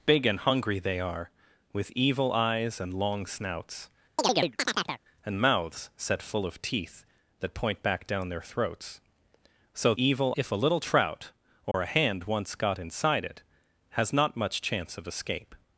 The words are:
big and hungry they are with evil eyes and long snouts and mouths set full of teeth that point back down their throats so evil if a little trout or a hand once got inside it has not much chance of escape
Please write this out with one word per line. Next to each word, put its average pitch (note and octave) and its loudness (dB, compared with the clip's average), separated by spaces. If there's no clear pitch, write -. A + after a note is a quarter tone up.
big D3+ 6
and G2+ 4
hungry A#2 2
they F#2 -2
are F2 -4
with G2+ -2
evil C3 2
eyes A2+ 0
and F2+ -4
long G2+ -2
snouts - -8
and G2 -2
mouths G#2 2
set - -2
full G#2 -4
of - -8
teeth - -6
that F#2 -6
point G#2+ -4
back G2 0
down F#2+ -4
their E2+ -6
throats - -6
so A#2 2
evil C3 0
if - -4
a G2+ -2
little D#3+ 0
trout F#2+ -2
or - -2
a F2 -4
hand G#2+ 0
once G#2 -4
got G2 -2
inside F#2+ -2
it - -14
has A2+ -2
not D3 0
much G#2+ -2
chance - -4
of E2+ -10
escape - -8